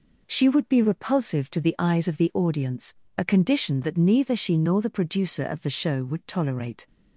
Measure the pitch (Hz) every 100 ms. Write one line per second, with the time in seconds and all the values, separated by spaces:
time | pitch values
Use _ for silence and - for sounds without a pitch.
0 | _ _ _ - 262 285 - 254 220 190
1 | - 269 - 151 135 170 165 - 175 170
2 | 170 156 170 196 175 151 131 123 - -
3 | - - 185 196 175 277 - 135 143 175
4 | 175 240 262 233 - 160 160 190 214 -
5 | 165 196 185 - 135 156 147 - - 135
6 | 127 160 - 190 147 127 120 - - _
7 | _